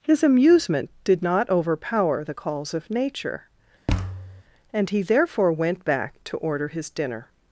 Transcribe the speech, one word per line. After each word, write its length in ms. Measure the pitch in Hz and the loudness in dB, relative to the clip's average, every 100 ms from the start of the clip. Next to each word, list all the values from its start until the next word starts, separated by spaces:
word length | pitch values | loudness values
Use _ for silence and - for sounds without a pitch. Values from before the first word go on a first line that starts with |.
His 200 | - 311 | 2 2
amusement 640 | 302 254 294 339 - 147 - - | 4 6 6 6 4 -2 -4 -6
did 180 | - 185 | 0 2
not 300 | 175 185 240 | 2 0 2
overpower 720 | 180 165 156 - 226 175 131 | 0 0 -4 -2 -2 0 -2
the 100 | 156 | -4
calls 420 | 143 160 147 151 | -8 -6 -6 -6
of 160 | 165 - | -8 -4
nature, 600 | 220 269 - 151 - - _ _ _ - - - - - - _ _ _ | -4 -4 -6 -8 -10 -14 _ _ _ -2 -2 -2 -12 -18 -20 _ _ _
and 160 | 214 196 | -4 0
he 120 | 208 | -2
therefore 520 | 185 233 330 - 185 | 2 2 2 2 0
went 320 | 160 165 180 - | 2 -2 -2 -2
back 360 | 135 101 _ - | -2 -4 _ -12
to 100 | - | -6
order 320 | 160 143 147 | -4 -4 -4
his 220 | 165 147 | -6 -8
dinner. 400 | - 139 113 131 _ _ | -6 -6 -6 -12 _ _